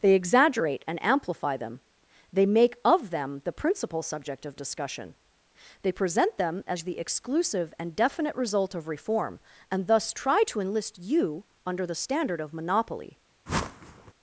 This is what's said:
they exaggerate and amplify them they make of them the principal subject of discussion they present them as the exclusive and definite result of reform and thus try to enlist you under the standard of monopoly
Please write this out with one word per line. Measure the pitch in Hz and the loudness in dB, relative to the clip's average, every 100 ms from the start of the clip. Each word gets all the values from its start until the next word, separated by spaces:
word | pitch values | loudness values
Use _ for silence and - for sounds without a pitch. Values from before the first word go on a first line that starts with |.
they | 196 | 6
exaggerate | 190 180 240 302 - 160 135 - | 6 6 6 6 4 0 -2 -6
and | 170 | -2
amplify | 190 277 - 165 143 135 | 4 4 2 -4 -2 -2
them | 113 123 _ _ _ - _ | -6 -10 _ _ _ -20 _
they | 180 196 | 2 4
make | 214 240 - | 6 4 4
of | 226 349 208 | 4 4 2
them | 165 139 139 | -4 -4 -6
the | 175 | -8
principal | - 311 427 190 160 | -4 -2 -2 -4 -6
subject | 151 151 147 135 147 | -6 -8 -8 -8 -10
of | |
discussion | 131 139 - 139 - 92 - _ _ _ _ - - | -10 -10 -6 -6 -8 -12 -16 _ _ _ _ -20 -4
they | 190 | -4
present | 180 190 170 381 - | 0 0 2 0 0
them | 170 180 | -4 -4
as | - 180 | -6 -6
the | 170 - | -6 -8
exclusive | 165 - - 294 349 196 160 - | -6 -8 -2 -2 0 -2 -4 -6
and | 170 | -8
definite | 156 262 - 302 | 0 0 0 -4
result | - 240 202 190 | -2 0 0 0
of | 180 156 | -4 -6
reform | 147 - 220 135 85 _ - - | -6 -2 -2 -2 -8 _ -20 -4
and | 190 | -4
thus | 185 220 - | 4 4 2
try | - 262 330 453 | -4 0 2 2
to | 220 | 0
enlist | 190 214 208 - | -2 -2 -4 -12
you | 175 320 185 151 - _ 180 | 0 0 2 -4 -12 _ -6
under | 180 | -4
the | 175 | -4
standard | 165 - 285 269 165 | -4 -2 -2 -2 -2
of | 156 | -6
monopoly | 160 165 202 226 107 - - _ _ - - - - - - - _ | -6 0 0 0 -8 -10 -18 _ _ -4 -2 -2 -12 -20 -20 -20 _